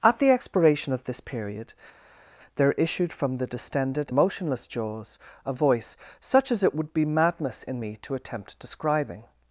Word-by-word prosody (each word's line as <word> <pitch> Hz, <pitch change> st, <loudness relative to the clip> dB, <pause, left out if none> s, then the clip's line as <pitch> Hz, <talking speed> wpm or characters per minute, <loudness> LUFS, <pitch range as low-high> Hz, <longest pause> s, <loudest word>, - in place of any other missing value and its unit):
At 225 Hz, +1 st, +6 dB
the 270 Hz, +1 st, +5 dB
expiration 160 Hz, -, +3 dB
of 130 Hz, 0 st, -4 dB
this 125 Hz, -1 st, +1 dB
period, 110 Hz, -2 st, -9 dB, 0.8 s
there 140 Hz, 0 st, +4 dB
issued 170 Hz, +1 st, +1 dB
from 130 Hz, -2 st, -3 dB
the 130 Hz, 0 st, -4 dB
distended 135 Hz, +3 st, +1 dB
motionless 150 Hz, -4 st, +1 dB
jaws 110 Hz, -2 st, -6 dB, 0.3 s
a 135 Hz, -, -4 dB
voice, 130 Hz, -4 st, +2 dB, 0.2 s
such 265 Hz, 0 st, +4 dB
as 220 Hz, -4 st, +4 dB
it 165 Hz, -, +3 dB
would 155 Hz, +1 st, -5 dB
be 155 Hz, -1 st, +2 dB
madness 160 Hz, -3 st, +1 dB
in 125 Hz, -2 st, -7 dB
me 105 Hz, -2 st, -8 dB
to 135 Hz, -, -6 dB
attempt 120 Hz, -5 st, -9 dB
describing. 150 Hz, -7 st, -2 dB
140 Hz, 165 wpm, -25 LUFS, 125-160 Hz, 0.8 s, At